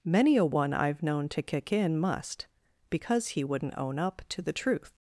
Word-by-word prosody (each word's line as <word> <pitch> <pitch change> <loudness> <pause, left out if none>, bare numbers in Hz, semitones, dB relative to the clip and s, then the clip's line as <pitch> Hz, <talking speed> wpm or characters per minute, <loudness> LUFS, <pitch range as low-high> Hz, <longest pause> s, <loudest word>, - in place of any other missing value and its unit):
Many 235 - +6
a 185 - +6
one 145 -2 +2
I've 145 +2 0
known 150 -1 0
to 155 - -2
kick 150 +4 -5
in 185 -7 +2
must 185 +3 -2 0.4
because 235 -1 0
he 150 - -2
wouldn't 140 0 -3
own 135 +2 -3
up 185 +3 -2
to 185 - -4
the - - -2
truth." 260 - -1
160 Hz, 200 wpm, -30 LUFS, 145-195 Hz, 0.4 s, Many